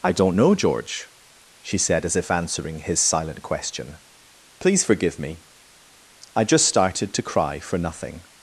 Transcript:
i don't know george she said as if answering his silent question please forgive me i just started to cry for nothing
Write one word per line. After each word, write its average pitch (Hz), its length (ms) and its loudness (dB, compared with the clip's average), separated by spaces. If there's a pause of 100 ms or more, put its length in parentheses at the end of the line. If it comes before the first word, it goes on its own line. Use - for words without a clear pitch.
i 90 80 2
don't 95 260 4
know 147 200 6
george - 540 -2 (500)
she - 180 -6
said 87 280 0
as 82 100 -4
if 90 160 0
answering 80 480 -4
his 80 220 -2
silent 80 420 -2
question 71 540 -8 (640)
please 185 240 2
forgive 92 340 2
me 73 240 -10 (920)
i 110 80 4
just 156 240 4
started 95 440 0
to - 160 -4
cry 76 300 -2
for - 180 -6
nothing 80 480 -6 (180)